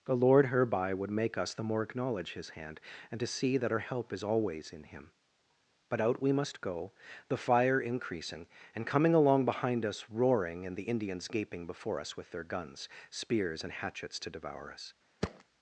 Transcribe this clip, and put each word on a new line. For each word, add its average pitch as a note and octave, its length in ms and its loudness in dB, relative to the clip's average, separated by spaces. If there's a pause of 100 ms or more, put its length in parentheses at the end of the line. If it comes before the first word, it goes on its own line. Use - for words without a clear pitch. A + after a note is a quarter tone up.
The C3+ 100 2
Lord C3 320 8
hereby G#2+ 480 2
would G2 160 -2
make A2 260 0
us F#2 160 -2
the A2+ 100 -6
more A2 200 0
acknowledge A2+ 500 -4
His F2 180 -10
hand, D#2 280 -12 (320)
and A2+ 80 -8
to A#2 80 0
see C3 300 0
that A#2 140 2
our A2+ 80 2
help A#2+ 320 -4
is G2 120 -6
always G#2 500 0
in D2+ 120 -14
Him. D2 260 -16 (760)
But A2+ 120 0
out A2+ 200 2
we C#3 100 4
must C#3 300 0
go, F2+ 300 -6 (360)
the C3 100 -2
fire B2+ 420 4
increasing, F#2+ 680 -6 (260)
and A2 140 -6
coming D#3+ 260 4
along C#3 320 6
behind B2 400 0
us, - 240 -6
roaring, G#2+ 560 2
and F#2 100 -6
the F#2 140 -6
Indians G2+ 400 -2
gaping G2 400 -4
before F2+ 320 -6
us D2+ 180 -8
with E2 140 -12
their E2+ 140 -8
guns, E2 440 -8 (220)
spears, F#2 540 -2
and E2 80 -8
hatchets - 480 -8
to F2+ 100 -10
devour C#2+ 420 -10
us. - 220 -18 (680)